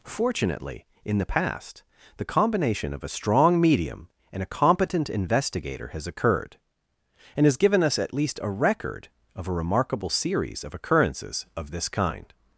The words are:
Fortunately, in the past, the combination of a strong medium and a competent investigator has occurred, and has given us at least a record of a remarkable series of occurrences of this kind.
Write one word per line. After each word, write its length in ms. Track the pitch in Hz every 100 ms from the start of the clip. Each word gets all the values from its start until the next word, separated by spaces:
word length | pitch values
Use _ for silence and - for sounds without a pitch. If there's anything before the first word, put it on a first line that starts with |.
Fortunately, 800 | - - 240 233 95 73 69 60 _ _
in 120 | - 104
the 80 |
past, 580 | 95 - 175 - - - _ _ - -
the 80 |
combination 680 | - 156 226 214 139 104 71
of 100 | 69
a 120 | 80
strong 460 | - - 113 160 175
medium 480 | 165 120 73 52 - _ _
and 100 | 95
a 100 | 95
competent 580 | - 147 180 190 175 147
investigator 800 | 104 92 117 - 87 69 64 58
has 180 | 80 78
occurred, 500 | - 120 90 - - _ _ _ _ _ _ - -
and 80 |
has 120 | 147 135
given 260 | 196 196
us 160 | 156 -
at 140 | -
least 260 | 135 147 -
a 80 | 107
record 600 | 98 156 220 64 50 - _ _
of 120 | - 90
a 60 |
remarkable 560 | 87 82 107 131 113 95
series 540 | - 170 180 67 -
of 100 | -
occurrences 720 | - - 160 98 67 50 - - -
of 140 | 73
this 180 | 85 -
kind. 440 | - 90 - - _ _